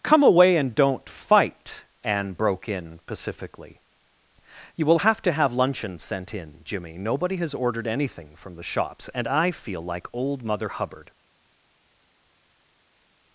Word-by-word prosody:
"Come 310 -1 +7
away 180 -6 +9
and 135 -6 0
don't 135 0 +2
fight," - - +2 0.2
Anne 100 -2 -1
broke 100 +2 -1
in 85 -6 -6
pacifically. - - -10 0.9
"You 160 - -1
will 165 +1 +7
have 220 +4 +3
to 180 - +3
have 140 -4 +2
luncheon 130 -8 -1
sent 95 +5 -7
in, 80 -5 -10
Jimmy; 85 -5 -8
nobody 140 - -1
has 170 -5 -3
ordered 120 -2 -2
anything 110 - -4
from 90 +2 -16
the 85 - -13
shops, - - -4
and 120 -1 -3
I 160 +6 +2
feel 95 - -8
like 85 0 -7
old 130 +2 -3
Mother 105 -3 -3
Hubbard." - - -8
115 Hz, 145 wpm, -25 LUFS, 95-145 Hz, 0.9 s, away